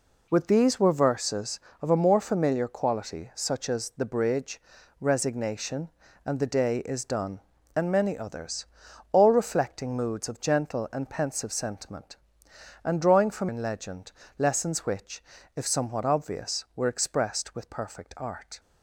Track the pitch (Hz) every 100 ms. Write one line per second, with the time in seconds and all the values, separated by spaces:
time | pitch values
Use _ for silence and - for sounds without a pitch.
0 | _ _ _ 170 - 214 254 - 190 147
1 | 135 120 - 104 107 - - _ 151 165
2 | 175 208 - 190 151 127 123 - 127 110
3 | - 80 90 - - 143 - 117 - -
4 | 113 120 113 135 131 - _ - _ _
5 | 139 135 139 120 110 107 - 135 165 _
6 | _ _ - 139 135 135 120 120 - 131
7 | - 117 95 95 _ _ _ - 175 190
8 | 202 175 107 80 82 - - _ - -
9 | _ 180 214 233 220 170 131 - 127 123
10 | 117 110 - 117 - 151 147 127 110 135
11 | 135 - 143 - 110 - 113 101 - 98
12 | - - _ _ _ - - - - 165
13 | 175 185 214 - 185 117 113 107 - 92
14 | - _ - - 139 131 170 156 - 95
15 | _ - _ - _ - - 147 123 117
16 | 127 151 147 95 - - - - 123 -
17 | - 143 107 - - 120 - - 110 -
18 | 85 - 123 92 - - _ _